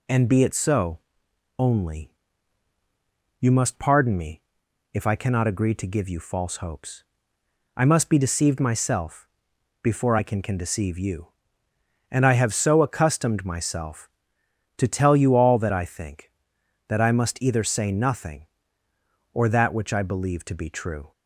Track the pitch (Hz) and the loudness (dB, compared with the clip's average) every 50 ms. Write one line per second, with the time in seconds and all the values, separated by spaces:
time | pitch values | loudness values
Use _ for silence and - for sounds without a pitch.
0 | _ - 131 131 127 110 131 131 131 - - - - 165 147 120 92 85 82 - | _ 0 2 2 4 4 4 4 4 2 0 -2 -2 0 0 0 0 -2 -6 -10
1 | _ _ _ _ _ _ _ _ _ _ _ - 127 127 117 107 92 82 78 76 | _ _ _ _ _ _ _ _ _ _ _ 0 0 2 2 2 0 -4 -6 -10
2 | 76 _ _ _ _ _ _ _ _ _ _ _ _ _ _ _ _ _ _ _ | -14 _ _ _ _ _ _ _ _ _ _ _ _ _ _ _ _ _ _ _
3 | _ _ _ _ _ _ _ _ - 127 127 131 127 - _ _ - 143 139 147 | _ _ _ _ _ _ _ _ 2 4 4 4 2 0 _ _ 0 2 2 4
4 | 131 120 101 87 80 78 80 _ _ _ _ _ _ _ _ _ _ _ - 104 | 4 2 0 -2 -4 -8 -12 _ _ _ _ _ _ _ _ _ _ _ -8 -2
5 | - 110 107 - - 127 123 117 113 110 95 92 107 110 107 - - 92 92 107 | 0 0 -2 0 0 -2 0 0 0 -2 0 0 -2 -2 -2 -2 -6 -4 -4 -4
6 | 95 95 90 82 - - - 92 90 87 - - 95 85 78 - - - - - | -4 -4 -8 -8 -8 -6 -6 -6 -4 -6 -8 -8 -8 -10 -10 -12 -14 -18 -20 -20
7 | _ _ _ _ _ _ _ _ _ _ _ _ _ _ _ - 127 139 160 160 | _ _ _ _ _ _ _ _ _ _ _ _ _ _ _ 0 2 4 4 2
8 | - _ 165 147 135 127 - - 151 147 135 131 143 123 113 - - - 127 95 | 2 _ 2 2 2 0 0 2 2 2 2 2 0 -2 0 -2 -2 -2 -2 -4
9 | 82 78 - - _ _ _ _ _ _ _ _ _ _ _ _ - 120 107 - | -4 -6 -12 -18 _ _ _ _ _ _ _ _ _ _ _ _ -2 -2 -2 0
10 | - 120 113 110 101 - 104 98 - - 101 87 90 - - - 104 92 82 87 | 0 2 2 2 0 -2 -4 -6 -4 -4 -4 -4 -4 -4 -4 -2 -4 -4 -4 -4
11 | 95 98 90 76 78 _ _ _ _ _ _ _ _ _ _ _ _ _ _ _ | -4 -4 -6 -6 -12 _ _ _ _ _ _ _ _ _ _ _ _ _ _ _
12 | _ _ - 131 131 131 127 123 127 113 101 - - 151 151 160 151 139 - - | _ _ 0 2 4 4 4 4 2 0 0 -2 2 4 4 4 4 2 2 0
13 | 160 160 - - - 120 110 95 90 95 85 85 - - - 87 80 78 76 - | 0 0 0 0 -2 -2 -2 -2 -4 -6 -8 -6 -8 -6 -6 -8 -8 -8 -12 -16
14 | - _ _ _ _ _ _ _ _ _ _ _ _ _ _ - 135 117 - - | -20 _ _ _ _ _ _ _ _ _ _ _ _ _ _ -2 -2 -2 0 2
15 | 143 143 147 143 139 131 127 120 123 123 123 113 110 107 98 92 87 - - - | 4 6 6 6 6 6 6 6 6 6 4 4 2 0 -2 -2 -4 -6 -10 -14
16 | 82 73 71 - _ _ _ _ _ _ _ _ _ _ _ _ _ - 110 107 | -14 -14 -14 -18 _ _ _ _ _ _ _ _ _ _ _ _ _ -4 0 2
17 | 113 117 117 120 120 113 - - 127 131 113 117 104 - - - 107 101 98 98 | 2 2 2 2 0 -2 -4 -2 -2 0 0 0 -2 -2 -4 -2 -2 -2 -2 0
18 | 120 135 120 - - 82 76 71 78 _ _ _ _ _ _ _ _ _ _ _ | 0 -2 -2 -4 -10 -14 -14 -14 -20 _ _ _ _ _ _ _ _ _ _ _
19 | _ _ _ _ _ _ _ 120 117 113 110 120 117 - 87 110 104 - 113 101 | _ _ _ _ _ _ _ 0 0 2 4 2 2 2 0 -4 -4 -2 -2 -2
20 | 101 90 101 92 92 95 90 85 - - 87 80 85 76 - - - 90 80 73 | -2 -2 -4 -4 -4 -4 -4 -6 -8 -10 -10 -8 -8 -10 -10 -10 -8 -8 -8 -8
21 | 71 - _ _ _ | -12 -16 _ _ _